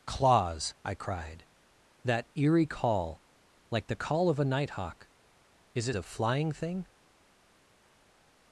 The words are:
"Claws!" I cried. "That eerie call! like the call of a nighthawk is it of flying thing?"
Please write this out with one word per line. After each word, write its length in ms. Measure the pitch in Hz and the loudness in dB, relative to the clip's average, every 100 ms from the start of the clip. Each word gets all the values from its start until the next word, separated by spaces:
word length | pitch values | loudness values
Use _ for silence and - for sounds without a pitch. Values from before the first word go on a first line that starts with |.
"Claws!" 680 | - - 131 120 90 82 - - | -8 2 6 6 4 -4 -8 -8
I 120 | 101 | -8
cried. 500 | 101 - 92 78 82 - _ _ _ _ _ | -6 -6 -6 -8 -14 -20 _ _ _ _ _
"That 240 | 123 117 - | -2 -2 -2
eerie 300 | - 147 165 | 0 4 4
call! 560 | 156 - 123 104 82 80 _ _ _ _ _ | 2 0 2 2 -2 -8 _ _ _ _ _
like 180 | 113 - | -4 -4
the 80 | |
call 340 | 113 - 156 180 | -6 -2 2 2
of 100 | 143 | 2
a 60 | |
nighthawk 640 | 139 131 143 - 87 - - _ _ _ _ _ _ | 2 0 -2 -4 -8 -10 -20 _ _ _ _ _ _
is 140 | 123 113 | -4 -2
it 80 | |
of 120 | 98 - | -4 -6
flying 460 | - 113 135 160 | -2 0 0 -2
thing?" 360 | 147 165 185 175 _ _ _ _ _ _ _ _ _ _ _ _ _ _ _ _ | -4 -6 -6 -10 _ _ _ _ _ _ _ _ _ _ _ _ _ _ _ _